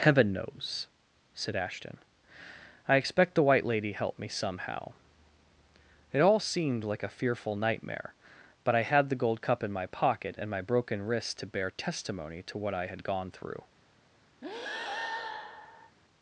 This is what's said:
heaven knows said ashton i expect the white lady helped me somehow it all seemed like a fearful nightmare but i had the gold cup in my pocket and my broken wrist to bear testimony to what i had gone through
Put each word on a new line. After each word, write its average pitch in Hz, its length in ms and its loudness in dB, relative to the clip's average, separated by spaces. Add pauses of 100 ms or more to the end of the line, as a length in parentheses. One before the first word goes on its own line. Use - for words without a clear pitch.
heaven 131 320 8
knows - 540 -8 (460)
said - 220 -6
ashton - 420 -6 (880)
i 135 80 6
expect 175 400 4
the 165 80 6
white 135 220 6
lady 107 260 0
helped - 260 -4
me 110 120 -8
somehow - 640 -6 (1200)
it 139 80 4
all 202 180 8
seemed 127 460 -2
like 107 180 -2
a 101 60 -4
fearful 120 480 -2
nightmare - 580 -4 (500)
but 117 120 4
i 117 60 4
had 139 280 4
the 131 80 0
gold 113 240 0
cup 123 220 0
in 101 80 -4
my 92 160 -4
pocket 117 500 -2
and 107 140 -6
my 95 100 -4
broken 117 420 0
wrist 113 360 -4
to - 80 -10
bear 95 240 -4
testimony 87 720 -6
to - 140 -10
what 101 160 -2
i 90 120 -2
had 98 160 -10
gone 92 300 -4
through - 320 -10 (2500)